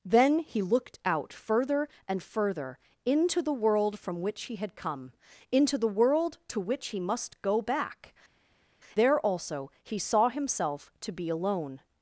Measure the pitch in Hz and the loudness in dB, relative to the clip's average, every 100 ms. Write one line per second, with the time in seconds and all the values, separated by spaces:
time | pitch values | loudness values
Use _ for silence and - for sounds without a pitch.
0 | 185 226 269 311 311 220 185 247 - - | 4 6 6 4 0 -2 2 0 0 -6
1 | 185 160 - - - 220 262 285 294 - | -2 -2 -4 -14 0 0 2 -2 -2 -10
2 | - 190 - 220 208 165 131 131 _ _ | -6 -6 -4 -2 -2 -2 -8 -12 _ _
3 | - 294 349 349 285 269 220 214 208 208 | 0 2 2 0 -2 0 2 4 0 -2
4 | - 175 190 - - 208 202 - 180 139 | -8 -4 -4 -6 -10 -8 -8 -6 -6 -6
5 | 127 _ - - _ 262 285 277 220 202 | -10 _ -20 -20 _ 2 2 2 0 2
6 | 247 302 330 - - 220 180 277 - 202 | 2 4 0 -6 -8 -6 -4 -6 -4 -6
7 | 180 233 - - 196 214 226 285 156 - | -4 -4 -6 -6 -2 0 0 -4 -4 -10
8 | - _ _ _ _ _ _ _ - - | -20 _ _ _ _ _ _ _ -4 2
9 | 247 302 214 180 - 147 139 _ - 214 | 4 4 2 -2 -4 -8 -8 _ -8 -6
10 | - 214 240 254 277 - 165 143 - _ | 2 4 4 2 -4 -2 -2 -4 -12 _
11 | - 175 165 165 190 190 143 135 _ _ | -10 -6 -4 -2 0 -2 -4 -10 _ _